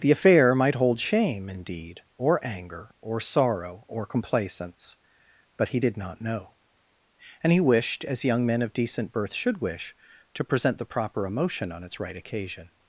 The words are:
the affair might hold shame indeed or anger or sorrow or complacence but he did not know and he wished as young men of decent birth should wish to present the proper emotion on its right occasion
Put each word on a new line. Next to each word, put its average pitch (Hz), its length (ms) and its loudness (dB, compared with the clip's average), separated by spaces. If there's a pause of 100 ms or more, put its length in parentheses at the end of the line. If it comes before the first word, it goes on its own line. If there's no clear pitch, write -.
the 143 100 4
affair 143 440 8
might 131 200 4
hold 123 240 2
shame 131 480 0
indeed 87 540 -10 (160)
or 151 260 0
anger 87 580 -12
or 113 180 -4
sorrow 104 680 0
or 110 200 -8
complacence - 880 -4 (600)
but 110 120 2
he 127 100 -2
did 113 200 2
not 92 240 -10
know 113 320 -8 (880)
and 165 80 4
he 180 80 6
wished 123 460 2
as 131 180 -4
young 123 220 2
men 117 160 2
of 110 100 -4
decent 117 400 -2
birth 104 220 -4
should 220 260 -2
wish 90 340 -6 (400)
to - 100 -4
present 127 340 0
the 113 80 -6
proper 107 400 -4
emotion 113 440 -4
on 85 140 -12
its - 160 -12
right 90 160 -8
occasion 92 540 -10 (180)